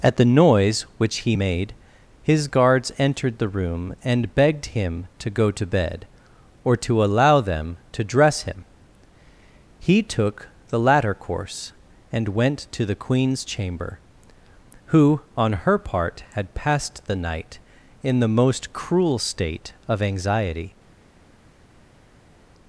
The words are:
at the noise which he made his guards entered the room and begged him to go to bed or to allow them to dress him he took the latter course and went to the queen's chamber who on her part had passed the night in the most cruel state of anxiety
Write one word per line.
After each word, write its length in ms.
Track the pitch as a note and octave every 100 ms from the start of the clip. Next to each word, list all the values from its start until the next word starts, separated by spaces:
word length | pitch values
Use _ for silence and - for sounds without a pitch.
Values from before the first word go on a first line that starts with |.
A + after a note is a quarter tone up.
at 140 | - -
the 80 |
noise 600 | B2 C3 F3 G#2+ G2 A2 - -
which 200 | A2+ -
he 160 | A#2+
made 440 | G#2+ G2 F2 G2+ - - _ _ _
his 260 | - D#3 C#3+
guards 440 | C3+ B2+ C3 B2 -
entered 400 | C#3 C3+ C3 A#2
the 100 | A2
room 460 | G2 F2+ E2+ F#2 F#2
and 300 | C3+ A#2+ A#2
begged 320 | - C#3+ D3+ -
him 400 | A2+ F#2 E2+ F2+ _
to 100 | -
go 220 | G2+ G#2+
to 120 | -
bed 420 | F#2 F#2+ E2 F2+ - - _ - - _
or 120 | C3 A#2+
to 280 | - A2+
allow 360 | G#2 G#2 C#3+ C#3+
them 360 | G2 D#2+ D#2 E2+ -
to 100 | -
dress 400 | G#2 B2 D3 -
him 220 | - F#2+ - _ - _ - _ - - - - _ _
he 240 | - G3+
took 460 | G#3+ - G#2+ - - - -
the 100 | A#2
latter 340 | A#2+ D3 A#2
course 580 | F#2+ - F2+ F#2 - - - - - _
and 180 | A2+ A2
went 360 | G2 B2+ D3 -
to 120 | -
the 120 | G#2+ G2
queen's 480 | - C3 C3 C3
chamber 560 | - - F#2+ F2 - F#2 - _ - - - - - - -
who 340 | D#3+ D3 D3+ - -
on 140 | A2
her 260 | G#2 - G3+
part 460 | - F#2 E2+ - -
had 240 | - F#2+ -
passed 460 | D3+ D3 - - -
the 80 |
night 460 | F#2+ E2+ D#2+ - - - - - -
in 160 | C3+ B2+
the 80 | A#2
most 460 | A2 B2+ B2+ -
cruel 480 | - - F3 F3 A#2+
state 540 | - - E2+ D#2+ - - -
of 160 | G#2+
anxiety 720 | G#2 F#2+ F#2+ A2 F#2+ E2 F2+ _ _ _ _ _ _ _ _ _ _ - _ _ _ _ _ _ _ _